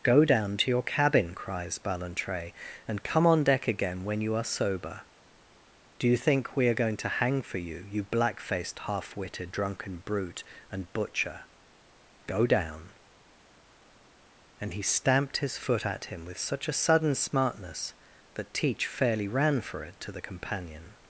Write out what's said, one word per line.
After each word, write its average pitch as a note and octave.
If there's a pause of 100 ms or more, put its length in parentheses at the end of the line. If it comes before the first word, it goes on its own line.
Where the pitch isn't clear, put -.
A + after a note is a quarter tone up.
"Go C3+
down G#2+
to -
your B2
cabin," B2+
cries F2+
Ballantrae, F2+ (340)
"and G#2
come E3
on D#3+
deck C3+
again F#2
when G#2
you G#2+
are A2+
sober. F#2+ (1000)
Do B2+
you A#2+
think C3+
we B2+
are A#2
going A2
to -
hang B2+
for -
you, E2+
you G2+
black A#2
faced, -
half -
witted, F#2
drunken G2
brute F#2+ (260)
and F#2+
butcher? - (800)
Go G#2+
down!" E2+ (1700)
And G#2+
he G2
stamped -
his -
foot -
at G2
him E2+
with F2+
such -
a D3
sudden D#3
smartness A2+ (400)
that -
Teach -
fairly A2
ran C3+
for D#2+
it D#2+
to -
the F#2
companion. F2+ (140)